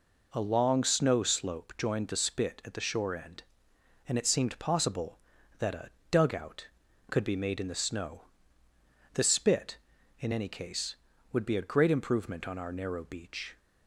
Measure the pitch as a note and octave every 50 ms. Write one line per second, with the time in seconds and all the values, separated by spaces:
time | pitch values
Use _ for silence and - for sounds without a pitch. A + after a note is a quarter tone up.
0 | _ _ _ _ _ _ - B2+ G#2 G#2 A2 A#2 B2 B2+ C3 C3 B2+ - - -
1 | C#3+ C3+ B2+ A#2+ G2 - - - - F#2+ E2+ E2 - - - - - A2+ G#2+ A2
2 | G#2+ F#2+ G2 - - - - - A#2 F2+ - - - G#2+ - - - - - A2+
3 | G#2 F#2+ F2+ E2+ D#2+ E2 F2 - - _ _ _ _ _ _ _ _ _ _ _
4 | _ - B2 A#2+ - - - C#3+ C3 A#2 - - - - E3+ E3 - - F#2+ F#2
5 | E2 D#2+ - _ _ _ _ _ _ _ - - A#2 G2+ F2+ E2 - - _ _
6 | _ _ - E3 D#3+ C3+ - F2 D#2 D#2 - - - - _ _ _ _ _ _
7 | _ - - C3+ G#2 A2 G2+ F#2+ G2 G2 G2 F#2+ G2 F#2 F2 - - - A2+ G#2
8 | F#2 D2+ D#2+ G2 - _ _ _ _ _ _ _ _ _ _ _ _ _ _ _
9 | _ _ - - - - - - - G#3+ E3 - - - - - _ _ _ _
10 | _ _ _ _ - A2+ A2 A2+ G#2 F2+ - - F2 F2 F2+ - - - - _
11 | _ _ _ _ _ _ - B2 G#2 - A2 G2 F2+ - - C#3 D#3 E3 D#3 C3+
12 | - - B2+ A2+ G2+ - F#2 E2 - F#2+ F#2 F#2 F2 F2 F2+ F#2 F#2+ F#2+ F2+ E2+
13 | E2 - F2+ E2+ E2+ - - - - - - _ _ _ _ _ _